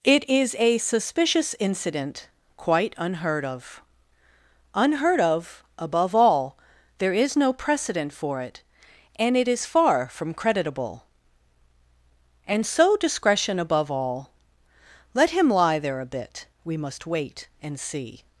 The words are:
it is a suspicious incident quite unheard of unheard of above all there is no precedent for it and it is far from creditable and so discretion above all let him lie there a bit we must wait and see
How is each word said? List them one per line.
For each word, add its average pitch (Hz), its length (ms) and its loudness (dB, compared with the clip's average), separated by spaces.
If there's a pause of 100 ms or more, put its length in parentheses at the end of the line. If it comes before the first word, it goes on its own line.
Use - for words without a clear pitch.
it 277 240 4
is 262 300 2
a 233 220 4
suspicious - 800 -2
incident 170 680 -4 (300)
quite 170 400 0
unheard 165 480 -4
of 131 380 -12 (920)
unheard 294 460 2
of 165 440 0 (140)
above 170 380 -2
all 160 420 4 (400)
there 190 160 0
is 254 240 0
no 269 160 4
precedent 196 580 -4
for 139 300 -6
it - 220 -12 (540)
and 240 200 0
it 254 100 2
is 247 200 -2
far 135 400 2
from 160 260 -8
creditable 151 720 -4 (1400)
and 214 180 0
so 381 300 4
discretion 208 640 0
above 156 320 0
all 131 400 -4 (840)
let 311 160 4
him 339 220 2
lie 170 260 4
there 139 220 -4
a 131 80 -8
bit - 400 -10 (180)
we 160 120 -6
must 147 280 -8
wait 165 440 -6 (120)
and 147 180 -10
see 120 440 -10 (160)